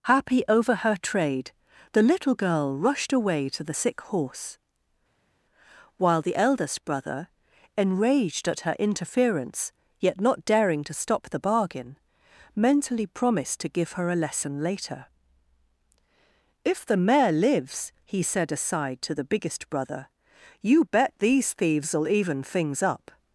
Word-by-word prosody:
Happy 255 Hz, 0 st, +4 dB
over 230 Hz, +2 st, +5 dB
her 220 Hz, +1 st, +1 dB
trade, 155 Hz, -8 st, -2 dB, 0.4 s
the 215 Hz, -, +5 dB
little 275 Hz, -, +4 dB
girl 160 Hz, -, -1 dB
rushed 255 Hz, -, 0 dB
away 185 Hz, -, +1 dB
to 150 Hz, +4 st, -6 dB
the 160 Hz, -, -7 dB
sick 240 Hz, +11 st, -1 dB
horse, 150 Hz, -9 st, -4 dB, 1.4 s
while 170 Hz, -3 st, +3 dB
the 180 Hz, -, -3 dB
eldest 255 Hz, +7 st, +1 dB
brother, 140 Hz, +2 st, -5 dB, 0.5 s
enraged 205 Hz, -, +1 dB
at 170 Hz, -, -2 dB
her 160 Hz, -2 st, -1 dB
interference 210 Hz, +4 st, -1 dB, 0.3 s
yet 185 Hz, +1 st, 0 dB
not 260 Hz, +3 st, +2 dB
daring 210 Hz, -9 st, +3 dB
to 150 Hz, +1 st, -10 dB
stop 220 Hz, +7 st, -2 dB
the -, -, -6 dB
bargain, 170 Hz, -, -1 dB, 0.6 s
mentally 245 Hz, -1 st, +2 dB
promised 235 Hz, +2 st, -1 dB
to 165 Hz, -2 st, -7 dB
give 170 Hz, -3 st, -2 dB
her 175 Hz, -1 st, -2 dB
a 175 Hz, -2 st, 0 dB
lesson 145 Hz, 0 st, -3 dB
later. 190 Hz, +3 st, -5 dB, 1.6 s
"If 370 Hz, -, -1 dB
the 220 Hz, -4 st, +2 dB
mare 235 Hz, -, +5 dB
lives," 160 Hz, -, 0 dB
he 195 Hz, -3 st, -3 dB
said 170 Hz, -1 st, 0 dB
aside 140 Hz, -3 st, -3 dB
to 155 Hz, -, -3 dB
the 145 Hz, -3 st, -6 dB
biggest 175 Hz, -6 st, -3 dB
brother, 135 Hz, -4 st, -6 dB, 0.5 s
"you 290 Hz, +10 st, +6 dB
bet 270 Hz, -3 st, +2 dB
these 245 Hz, +4 st, +3 dB
thieves'll 155 Hz, -3 st, 0 dB
even 170 Hz, -10 st, 0 dB
things 150 Hz, -5 st, -2 dB
up." -, -, -1 dB
185 Hz, 140 wpm, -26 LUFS, 155-230 Hz, 1.6 s, you